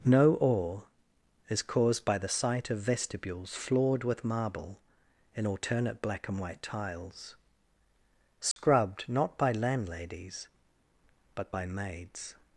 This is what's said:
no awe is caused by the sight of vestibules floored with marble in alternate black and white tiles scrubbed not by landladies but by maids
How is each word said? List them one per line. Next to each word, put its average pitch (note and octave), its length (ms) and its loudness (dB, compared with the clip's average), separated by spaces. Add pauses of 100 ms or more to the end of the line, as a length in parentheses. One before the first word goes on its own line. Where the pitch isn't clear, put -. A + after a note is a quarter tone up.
no C3+ 360 6
awe G2+ 400 2 (680)
is A2 120 0
caused A#2 440 2
by G2+ 120 2
the F#2+ 100 -4
sight B2 420 -2
of A2+ 80 0
vestibules F#2+ 760 -4
floored C3 480 2
with A#2+ 220 -2
marble G#2+ 560 -4 (560)
in G#2+ 100 -2
alternate A2 540 -2
black G#2 260 -4
and G2 140 -4
white F2 220 -8
tiles F2 760 -8 (1040)
scrubbed A2+ 680 2
not C#3+ 260 0
by C3 160 2
landladies F2+ 960 -4 (880)
but G2 160 -4
by F#2 160 -2
maids F2+ 680 -8 (220)